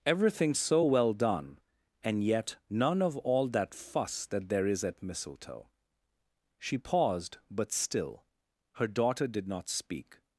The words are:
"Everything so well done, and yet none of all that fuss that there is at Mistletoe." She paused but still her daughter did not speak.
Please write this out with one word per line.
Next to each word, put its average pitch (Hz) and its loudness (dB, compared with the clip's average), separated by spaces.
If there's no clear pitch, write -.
"Everything 170 2
so 165 4
well 127 6
done, 92 -2
and 107 0
yet 110 0
none 139 2
of 160 0
all 127 0
that 110 0
fuss - -4
that 95 -4
there 98 0
is 98 0
at 92 -6
Mistletoe." 71 -12
She - -4
paused 117 0
but 104 -2
still - -4
her 113 -2
daughter 120 0
did 104 -4
not 92 -6
speak. - -8